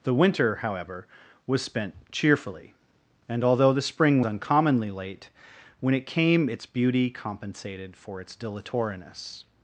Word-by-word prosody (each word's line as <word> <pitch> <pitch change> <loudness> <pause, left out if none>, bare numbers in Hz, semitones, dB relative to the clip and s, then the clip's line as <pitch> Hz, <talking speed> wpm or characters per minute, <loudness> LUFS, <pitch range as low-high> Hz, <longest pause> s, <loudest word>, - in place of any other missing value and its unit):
The 130 - 0
winter, 150 - +4
however, 95 -4 -7 0.4
was 130 0 0
spent 110 -8 -6 0.2
cheerfully; - - 0 0.5
and 120 +1 -3
although 130 +2 +5
the 140 - 0
spring 140 0 +3
uncommonly 120 0 +1
late, 95 -1 -12 0.5
when 130 +1 +1
it 130 0 -1
came 165 -2 +3
its - - -8
beauty 125 0 +1
compensated 100 -4 -11
for 100 -3 -13
its 95 - -15
dilatoriness. 105 -2 -7
120 Hz, 130 wpm, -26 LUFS, 100-135 Hz, 0.5 s, although